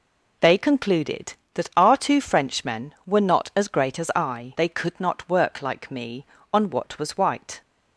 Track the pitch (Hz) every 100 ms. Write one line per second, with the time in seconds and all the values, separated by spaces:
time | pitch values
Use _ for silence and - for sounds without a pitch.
0 | _ _ _ _ 165 190 - 285 - 170
1 | 147 - - - _ - - 170 196 269
2 | - 285 - 170 135 - 135 113 139 _
3 | - 208 196 165 - - 202 - 135 147
4 | 165 - 147 120 123 - 170 - 170 _
5 | 185 - - 180 151 - 135 - - 131
6 | 117 120 - _ _ 208 208 123 - -
7 | 151 - 185 120 - - _ _ _